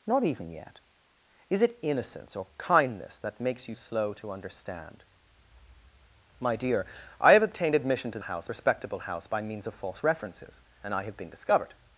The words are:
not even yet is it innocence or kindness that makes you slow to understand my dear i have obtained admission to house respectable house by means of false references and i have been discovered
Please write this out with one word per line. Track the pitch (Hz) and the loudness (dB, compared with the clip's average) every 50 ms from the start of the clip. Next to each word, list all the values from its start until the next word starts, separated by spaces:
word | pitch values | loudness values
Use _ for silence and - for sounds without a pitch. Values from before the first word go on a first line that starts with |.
| _ | _
not | 208 233 277 254 | 2 2 2 4
even | 170 123 - 87 82 | 2 0 -2 -6 -10
yet | 82 78 - - - - _ _ _ _ _ _ _ _ _ _ _ _ - _ | -10 -12 -14 -16 -20 -20 _ _ _ _ _ _ _ _ _ _ _ _ -4 _
is | 185 196 | 2 4
it | 233 233 - - | 4 2 2 -2
innocence | - 151 147 127 107 - - - - - - | -2 0 0 0 -2 -6 -10 -12 -14 -10 -10
or | 98 95 - - | -10 -10 -10 -12
kindness | - - - 180 160 143 127 110 92 - - - - | -12 0 6 6 6 6 4 -4 -8 -12 -14 -14 -8
that | - 107 - - | -8 -8 -6 -2
makes | 117 127 127 123 - | -2 -2 -2 -4 -10
you | - | -12
slow | 110 - - - 117 113 107 104 101 | -12 -12 -12 -2 0 0 0 0 -4
to | - - 107 | -8 -8 -10
understand | 95 98 92 92 - - - - 92 85 78 80 - - - _ _ _ _ _ _ _ _ _ - - - - - - - - - - - - - _ _ _ - - | -10 -8 -10 -12 -12 -10 -10 -10 -10 -10 -10 -14 -18 -20 -20 _ _ _ _ _ _ _ _ _ -20 -20 -20 -20 -20 -20 -20 -20 -20 -20 -20 -20 -20 _ _ _ -14 -4
my | 127 120 113 | -2 -2 -2
dear | 110 127 127 120 101 - - - - - - - - | 0 0 0 0 0 -2 -4 -12 -18 -18 -20 -8 6
i | - 147 190 | 10 10 10
have | 214 220 | 10 8
obtained | 208 - - 180 156 147 | 4 0 -2 0 4 4
admission | 147 123 131 131 - - 120 | 2 4 2 0 0 -2 -6
to | 104 110 | -8 -8
house | 95 - 92 85 - - | -8 -6 -6 -6 -6 -8
respectable | 113 - - 131 113 - - 107 104 90 | -10 0 2 2 2 2 -4 -8 -8 -8
house | - 98 90 85 - | -6 -6 -6 -6 -4
by | - 110 107 | -4 -4 -4
means | 107 107 107 104 98 | -4 -4 -8 -6 -8
of | 113 - | -10 -10
false | - - 95 - - - | -6 -8 -8 -6 0 0
references | 156 160 - - 95 - - - - - - _ _ _ _ | 0 0 0 -6 -12 -10 -14 -18 -18 -20 -20 _ _ _ _
and | - 104 104 | -6 -4 -4
i | 95 98 | -2 -4
have | 110 104 | -6 -10
been | - 92 82 | -10 -12 -12
discovered | - - - - 208 165 90 - - - _ _ _ | -12 -10 2 4 4 4 4 -2 -14 -20 _ _ _